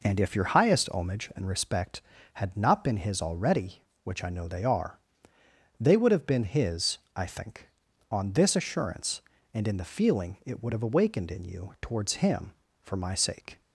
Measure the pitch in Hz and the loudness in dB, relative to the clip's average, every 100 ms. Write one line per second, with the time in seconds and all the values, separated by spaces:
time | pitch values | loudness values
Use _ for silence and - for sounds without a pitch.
0 | 104 98 95 107 90 165 226 185 - 95 | 2 2 2 0 4 6 6 4 2 -4
1 | 87 101 - - 95 95 - 95 90 - | -4 -6 -8 -8 -4 -4 0 -2 -2 -8
2 | _ - - - 98 104 113 208 139 104 | _ -20 -20 -6 -6 0 2 4 2 -2
3 | 95 95 82 85 117 170 92 - _ _ | -2 -2 -4 0 2 2 -2 -14 _ _
4 | - 90 90 87 82 87 117 104 90 - | -8 -6 -4 -6 -6 -2 0 0 -2 -12
5 | _ _ _ _ _ _ _ _ 113 214 | _ _ _ _ _ _ _ _ 4 6
6 | 240 190 - 127 101 151 101 85 - - | 6 2 2 0 0 0 0 0 -4 -4
7 | _ - 90 - 101 - - _ _ _ | _ -6 -6 -6 -12 -16 -20 _ _ _
8 | _ 104 98 98 196 185 - - 101 - | _ -2 0 4 4 2 -2 -4 -4 -4
9 | - - _ _ _ 113 107 98 90 - | -8 -8 _ _ _ -2 -2 -2 -6 0
10 | 226 120 87 98 - 113 117 117 113 143 | 2 2 -2 -8 -10 -8 -4 -2 2 2
11 | 214 - - 92 90 90 92 - - 117 | 2 0 -4 -6 -8 -10 -12 -12 -6 -4
12 | 104 - 196 147 - _ _ _ - 95 | -2 2 2 2 -6 _ _ _ -6 -4
13 | 90 95 - 82 - - _ | -2 -2 -2 -4 -16 -20 _